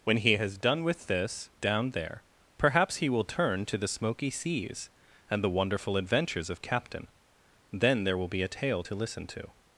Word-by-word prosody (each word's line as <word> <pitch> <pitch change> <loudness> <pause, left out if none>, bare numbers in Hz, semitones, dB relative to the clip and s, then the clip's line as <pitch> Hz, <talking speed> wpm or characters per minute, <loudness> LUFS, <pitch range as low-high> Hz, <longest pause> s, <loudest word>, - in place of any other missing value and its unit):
When 110 +1 +4
he 115 0 +7
has 105 -2 -1
done 125 +10 +2
with 170 +1 -2
this 90 - -2
down 105 +5 +1
there 80 -8 -6 0.4
perhaps 170 +6 +5
he 155 - +1
will 115 -4 +2
turn 95 -1 0
to 110 - -3
the 105 -1 -2
Smoky 115 +7 -2
Seas 165 +4 -4 0.4
and 105 0 0
the 105 - +3
Wonderful 95 +2 0
Adventures 95 - +1
of - - -7
Captain. - - -4 0.7
Then 120 +2 +4
there 95 -1 +2
will 90 0 -2
be 95 +1 -1
a - - 0
tale 130 -5 -2
to 100 - -7
listen 110 +2 -5
to. - - -12
105 Hz, 190 wpm, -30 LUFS, 95-130 Hz, 0.7 s, he